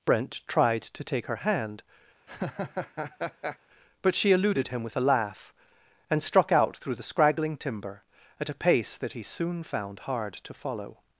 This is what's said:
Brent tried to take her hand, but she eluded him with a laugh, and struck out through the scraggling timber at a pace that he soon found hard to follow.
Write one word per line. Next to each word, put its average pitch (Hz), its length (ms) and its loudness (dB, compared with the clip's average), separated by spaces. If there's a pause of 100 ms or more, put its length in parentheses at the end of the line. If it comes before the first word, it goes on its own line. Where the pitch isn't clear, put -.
Brent 127 440 0
tried 117 340 2
to - 220 -12
take - 240 -4
her 120 200 -4
hand, 110 360 -2 (2250)
but 190 140 4
she 202 160 4
eluded 185 380 4
him 123 140 -4
with 113 140 -6
a 127 100 2
laugh, 117 460 0 (560)
and 156 140 2
struck - 300 4
out 143 240 4
through 127 220 -6
the 110 60 -12
scraggling 156 540 2
timber 101 460 -8 (360)
at - 120 -4
a 143 40 -8
pace 139 440 0
that 123 140 -6
he 117 100 -8
soon 170 400 -4
found 101 380 -6
hard 113 340 -4
to - 180 -16
follow. 113 460 -8 (220)